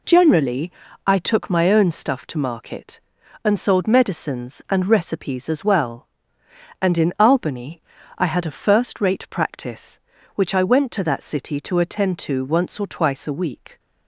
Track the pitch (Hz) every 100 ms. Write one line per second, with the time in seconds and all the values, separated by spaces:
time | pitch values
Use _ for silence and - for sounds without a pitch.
0 | - 349 349 175 135 123 170 - - -
1 | - 196 - 208 - 170 175 214 190 -
2 | - 131 - 156 135 117 - - - -
3 | _ _ _ - 214 208 - 185 185 247
4 | 247 175 - 127 123 - - 190 185 214
5 | - - - 127 - 156 202 185 123 117
6 | _ _ _ _ _ - - - 185 165
7 | 165 - 220 269 156 127 127 170 _ -
8 | - - 170 160 170 - - 208 247 -
9 | 190 190 - - - - 127 110 - -
10 | _ _ _ - 190 190 185 254 269 -
11 | 165 139 - 147 - 147 - 175 170 -
12 | 190 175 - 131 131 165 185 - 202 -
13 | 156 135 - 143 175 - - - _ _